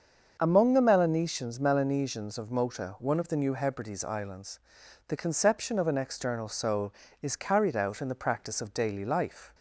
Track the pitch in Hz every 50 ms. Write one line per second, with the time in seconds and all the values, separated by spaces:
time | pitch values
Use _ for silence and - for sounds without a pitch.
0 | _ _ _ _ _ _ _ - 165 165 175 196 226 247 254 269 247 233 202 180
1 | 175 165 160 160 170 165 - - 131 117 117 127 139 143 139 139 139 139 139 139
2 | 139 127 - 113 104 107 104 - 110 107 123 123 123 123 - - 101 92 98 -
3 | 117 135 151 165 170 - 160 147 139 135 131 123 139 139 131 - 110 110 101 95
4 | - 73 107 107 101 98 95 95 98 - - _ _ _ - - - - - _
5 | _ - 156 - - 170 156 - - 202 220 - - - 240 202 170 160 143 135
6 | 131 - - - - 127 120 113 113 107 - - - 113 107 104 101 101 _ -
7 | - - - _ - 139 - - - - 190 208 214 180 123 110 101 98 104 -
8 | 147 127 127 - - 135 117 - _ - 107 - 117 104 _ - 117 107 101 98
9 | 98 110 147 180 151 - - - - - _ _